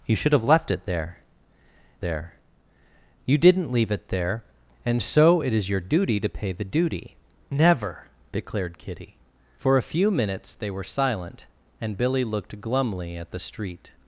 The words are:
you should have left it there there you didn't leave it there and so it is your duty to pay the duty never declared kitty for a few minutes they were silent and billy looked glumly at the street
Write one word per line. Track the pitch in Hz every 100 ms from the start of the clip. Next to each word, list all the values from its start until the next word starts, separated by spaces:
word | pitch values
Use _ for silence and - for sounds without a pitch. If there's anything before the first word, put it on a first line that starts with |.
you | -
should | 110 151
have | 139
left | 113 160 -
it | 90
there | - 87 82 - _ _ _ _ _ _ _ _
there | 90 78 85 _ _ _ _ _ _ _ _ _
you | - 143
didn't | 175 180 151
leave | 123 104
it | 101 -
there | 95 87 110 - _ _ _
and | 120 120
so | - 147 160 175
it | 127
is | 110 95
your | 98
duty | 92 165 185 104
to | 101
pay | - 98
the | 90
duty | 95 147 170 95 - - _ _ _
never | 139 165 143 101 80 - _ _
declared | 104 - 107 90 85
kitty | - 85 87 _ _ _ _ _
for | 135 135
a |
few | - 160 202
minutes | 180 104 95 -
they | - 104
were | 95
silent | 95 - 135 101 87 - - _ _ _
and | 110 98
billy | 123 131
looked | 117 107 - 104
glumly | 107 131 127 92 87 85
at | 85
the | 87
street | - - 101 87 - _